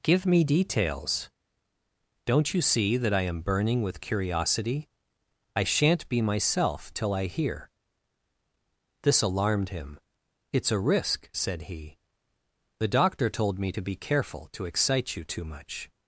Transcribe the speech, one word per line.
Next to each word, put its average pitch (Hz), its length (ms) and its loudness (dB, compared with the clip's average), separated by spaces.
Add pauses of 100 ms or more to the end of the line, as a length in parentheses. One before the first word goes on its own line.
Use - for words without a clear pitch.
Give 185 220 2
me 180 180 6
details. 113 840 0 (960)
Don't 143 300 2
you 180 60 2
see 113 360 2
that 117 160 2
I 98 80 4
am 85 200 0
burning 104 420 2
with 95 180 -4
curiosity? 101 880 -2 (680)
I 104 80 2
shan't 156 460 2
be 120 120 2
myself 107 720 0
till 104 200 -2
I 95 140 -2
hear." 95 420 -4 (1300)
This - 180 4
alarmed 98 500 2
him. 73 300 -10 (520)
"It's 123 200 0
a 107 60 2
risk," 135 540 -2
said 85 300 -4
he. 78 360 -12 (800)
"The 110 100 -2
doctor 131 400 2
told 104 300 0
me 95 140 -2
to 95 120 -6
be 92 140 -4
careful 120 560 -2
to 95 140 -6
excite 131 500 -2
you 85 80 -8
too 85 200 -8
much. - 460 -12 (160)